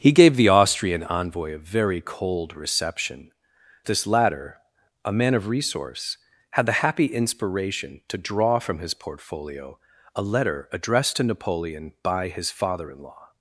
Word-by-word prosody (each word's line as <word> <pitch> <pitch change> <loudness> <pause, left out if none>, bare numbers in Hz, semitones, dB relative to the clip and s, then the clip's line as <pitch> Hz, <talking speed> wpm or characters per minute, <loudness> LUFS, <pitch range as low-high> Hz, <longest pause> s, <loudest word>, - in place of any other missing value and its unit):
He 140 - +9
gave 165 -1 +10
the 120 -4 +7
Austrian 95 -3 +5
envoy 85 -2 -4
a 75 - -11
very 95 +2 -1
cold 85 -3 -5
reception, - - -3 0.5
this - - 0
latter, 115 +3 +1 0.5
a 100 - -3
man 125 +4 +3
of 105 -3 -1
resource, 135 +5 -3 0.3
had - - +1
the - - +2
happy 155 0 +3
inspiration 105 -6 -3
to - - -5
draw 110 +3 +1
from 95 -9 -6
his 85 - -3
portfolio 70 -2 -12 0.4
a - - -3
letter 100 - -1
addressed 125 +4 +1
to 140 - +1
Napoleon 85 -9 -4
by 90 +1 -2
his 85 -1 -4
father 85 -5 -4
in 70 +1 -18
law. - - -19
100 Hz, 150 wpm, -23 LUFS, 85-115 Hz, 0.5 s, gave